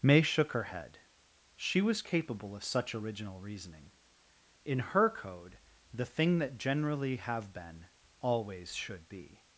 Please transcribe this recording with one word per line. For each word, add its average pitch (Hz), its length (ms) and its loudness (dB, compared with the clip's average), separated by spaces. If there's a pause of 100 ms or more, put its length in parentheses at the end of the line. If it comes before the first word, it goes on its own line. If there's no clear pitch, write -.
May 143 200 10
shook 151 320 2
her 113 140 0
head. 82 340 -10 (580)
She - 240 2
was 214 220 2
capable 107 520 -2
of 101 80 -12
such - 320 0
original 104 460 -6
reasoning. 87 500 -12 (760)
In 139 140 0
her 208 320 4
code 90 460 -14 (360)
the 120 120 -2
thing 170 340 2
that 135 200 -2
generally 139 580 0
have 113 360 -4
been 85 340 -12 (340)
always 104 540 -2
should 87 340 -8
be. 92 320 -14 (160)